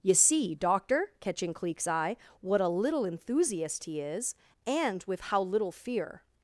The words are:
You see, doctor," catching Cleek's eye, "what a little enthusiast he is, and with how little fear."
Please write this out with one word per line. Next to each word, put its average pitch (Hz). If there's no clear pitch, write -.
You 185
see, 220
doctor," 190
catching 170
Cleek's 170
eye, 165
"what 196
a 180
little 233
enthusiast 185
he 156
is, 156
and 247
with 185
how 196
little 190
fear." -